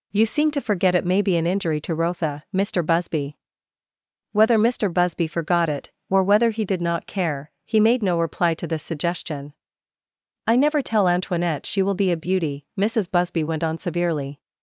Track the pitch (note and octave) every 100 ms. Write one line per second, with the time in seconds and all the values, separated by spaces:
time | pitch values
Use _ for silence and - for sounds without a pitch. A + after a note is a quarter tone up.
0 | _ G3+ A3 - D4+ D4 - F#3 F#3 F3+
1 | F3 F#3 G3 E3+ E3 G3 E3 D3+ - D#3+
2 | E3 F3+ D#3 C#3+ _ F#3 G3+ F#3 D#3 E3+
3 | - D3+ C#3+ - _ _ _ _ _ _
4 | _ _ _ G3+ A3 A3+ A3 - G3+ E3+
5 | F3 - D#3+ F3 D#3 F3 E3 C#3+ - _
6 | _ F#3+ F#3 G#3 A#3 A3 G#3 F#3 E3+ E3+
7 | - G3 E3+ C#3 D3 _ _ G#3+ G#3+ B3
8 | G3 E3+ E3 - E3+ E3 D#3 D#3+ - D3+
9 | E3+ F3+ - C#3+ C#3+ _ _ _ _ _
10 | _ _ _ _ - A#3+ D4 D4+ - A3
11 | F#3 F3 - E3+ F3 D3 - - F#3+ F#3
12 | F#3+ E3+ F#3 F#3 D#3+ C#3+ _ - G#3+ A#3
13 | F#3+ F3+ F3 E3 D#3 D#3 D#3+ D#3+ F3 E3+
14 | F3 D#3 C#3 C#3 _ _